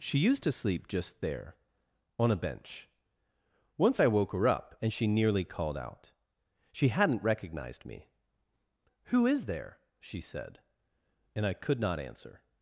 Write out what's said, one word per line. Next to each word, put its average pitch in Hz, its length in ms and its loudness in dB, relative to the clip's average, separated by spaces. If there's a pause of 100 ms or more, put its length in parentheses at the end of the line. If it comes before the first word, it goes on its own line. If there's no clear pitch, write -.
She - 140 -2
used 240 260 4
to 156 80 2
sleep 92 360 -2
just - 340 -4
there 69 360 -6 (600)
on 117 140 4
a 90 100 2
bench. - 480 -8 (880)
Once 220 240 4
I 147 80 6
woke 104 240 4
her 101 160 2
up - 340 -2
and 113 120 0
she 113 140 0
nearly 107 360 4
called 78 320 -4
out. 60 380 -12 (580)
She - 160 0
hadn't 127 340 2
recognized 80 640 -4
me. 53 240 -14 (1040)
"Who 240 160 4
is 262 180 0
there?" 78 360 -8 (180)
she - 220 -8
said, - 400 -12 (720)
and 107 140 -2
I 95 60 0
could 131 260 -2
not 90 180 0
answer. 58 460 -12 (180)